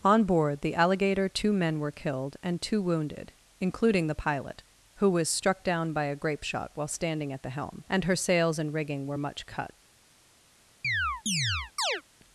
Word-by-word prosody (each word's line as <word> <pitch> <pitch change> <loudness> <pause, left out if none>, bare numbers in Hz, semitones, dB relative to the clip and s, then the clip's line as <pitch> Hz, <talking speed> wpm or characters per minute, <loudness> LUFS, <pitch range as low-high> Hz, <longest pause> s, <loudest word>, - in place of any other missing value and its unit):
On 210 +3 +8
board 155 -7 +2
the 155 - -1
Alligator 195 +2 +4
two 210 +3 +1
men 165 -6 +1
were 150 0 -3
killed 140 -4 -5
and 175 -2 -3
two 220 - +1
wounded, 165 -6 -3 0.3
including 185 -2 +3
the 150 - -1
pilot, 145 -3 -4 0.3
who 200 -2 +5
was 170 -4 +2
struck 190 -1 +2
down 165 -3 0
by 150 -1 0
a 140 0 -3
grape 150 0 -3
shot - - -4
while 150 -1 -5
standing 155 -4 -3
at 135 - -11
the - - -8
helm; 145 +3 -8
and 190 -2 +2
her 190 0 +3
sails 165 -2 +3
and 155 -2 -2
rigging 145 -3 -3
were 145 0 -5
much 145 0 -6
cut. - - -8
165 Hz, 170 wpm, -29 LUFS, 150-190 Hz, 0.3 s, On